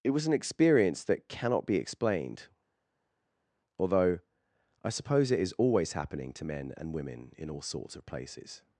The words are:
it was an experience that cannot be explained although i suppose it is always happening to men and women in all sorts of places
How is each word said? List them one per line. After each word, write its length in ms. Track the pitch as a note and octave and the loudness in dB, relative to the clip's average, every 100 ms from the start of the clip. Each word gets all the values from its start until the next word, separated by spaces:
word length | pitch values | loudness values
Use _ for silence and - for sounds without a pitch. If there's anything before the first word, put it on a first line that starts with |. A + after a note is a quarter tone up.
it 60 | C3 | 0
was 160 | C#3+ | 0
an 80 | D#3 | 2
experience 680 | C#3+ - - E3 C#3 F#2+ D2 | 0 0 4 6 8 6 2
that 240 | - G2 _ | 0 -2 _
cannot 380 | - A#2+ A2 - | -4 0 0 2
be 100 | F#2 | 0
explained 720 | - - A2+ F#2 C2 A#1 - _ _ _ _ _ _ _ _ _ _ _ _ - | 0 -2 0 0 -4 -10 -16 _ _ _ _ _ _ _ _ _ _ _ _ -2
although 400 | F2+ F#2+ F2+ F2 _ _ _ _ _ _ | 2 4 4 2 _ _ _ _ _ _
i 60 | - | -6
suppose 420 | - - C#3+ C3 | -6 0 2 4
it 80 | A2+ | 2
is 140 | F2+ | 0
always 400 | - B2+ G#2+ E2 | 2 4 4 2
happening 400 | E2+ C#2+ D2 C2 | -4 -6 -8 -10
to 120 | - | -8
men 300 | D#2+ D2 C#2 - | -8 -6 -8 -8
and 160 | E2 | -6
women 380 | D#2+ C#2 A#1+ B1+ - | -6 -6 -10 -14 -12
in 140 | D#2 | -8
all 120 | D2 | -8
sorts 340 | - - - - | -8 -8 -10 -14
of 100 | - | -10
places 600 | C#2 C2 B1+ - - _ | -10 -10 -14 -16 -20 _